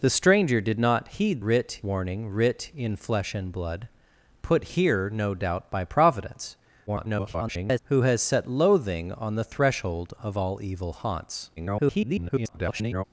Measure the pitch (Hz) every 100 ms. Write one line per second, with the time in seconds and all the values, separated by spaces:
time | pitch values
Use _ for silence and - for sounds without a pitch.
0 | 131 - 185 202 170 117 104 107 117 117
1 | - - 214 143 104 120 - - 98 95
2 | 92 98 113 101 117 - - 147 117 101
3 | - 110 92 104 92 92 85 85 117 _
4 | _ _ _ _ - 165 - - 180 101
5 | 98 107 104 92 95 90 - 95 90 -
6 | 165 117 - - - - _ _ - 101
7 | 110 104 98 117 113 - 104 127 _ 139
8 | 127 117 - 127 - 127 175 196 104 85
9 | 87 95 110 107 110 - 139 - 95 85
10 | 87 - 107 101 92 98 98 92 87 -
11 | 110 87 - - - - 87 101 143 196
12 | 107 123 85 135 110 - 85 - 110 92
13 | 95